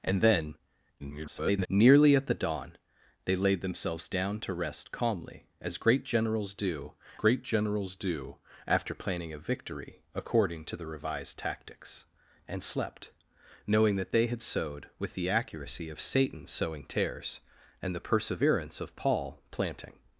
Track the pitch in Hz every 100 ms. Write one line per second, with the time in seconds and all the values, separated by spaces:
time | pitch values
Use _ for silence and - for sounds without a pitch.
0 | - 98 110 92 78 73 _ _ _ _
1 | 69 73 78 - 82 98 92 98 120 143
2 | 147 139 139 - 85 76 76 - _ _
3 | _ _ - 92 98 95 92 90 92 85
4 | - 92 95 104 - 87 80 - - -
5 | 117 95 - - _ _ 90 - 113 131
6 | - 113 110 110 101 - 98 78 - _
7 | - - 110 131 - 110 104 104 95 90
8 | 95 78 67 - _ - - 90 - -
9 | - 87 82 76 78 87 - 73 - -
10 | _ - - 117 98 80 80 95 80 78
11 | 78 76 71 - 82 78 - - - -
12 | - _ _ _ - 90 - 139 107 -
13 | - _ _ _ - - - 107 110 98
14 | 95 117 117 123 - 98 78 73 - _
15 | 101 - 87 107 82 78 71 - 80 78
16 | - 131 135 78 73 - 85 78 69 107
17 | 90 64 - - _ _ - _ 90 87
18 | - 110 - 90 147 110 76 - 82 -
19 | 135 104 69 - _ - 92 - - -
20 | _